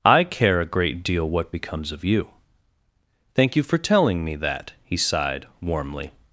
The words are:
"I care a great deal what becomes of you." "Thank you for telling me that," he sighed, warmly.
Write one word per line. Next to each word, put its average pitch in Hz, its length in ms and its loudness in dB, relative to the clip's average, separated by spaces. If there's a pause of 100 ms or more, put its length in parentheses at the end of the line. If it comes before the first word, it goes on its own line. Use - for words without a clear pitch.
"I 143 200 6
care 104 360 2
a 85 60 0
great 87 380 -2
deal 85 260 -2
what 82 240 -2
becomes 78 400 -8
of 78 140 -12
you." 107 240 0 (1040)
"Thank 131 200 4
you 151 80 4
for - 140 0
telling 160 460 2
me 80 140 -4
that," 73 360 -6 (100)
he - 140 -4
sighed, 71 500 -2 (140)
warmly. 71 500 -4 (220)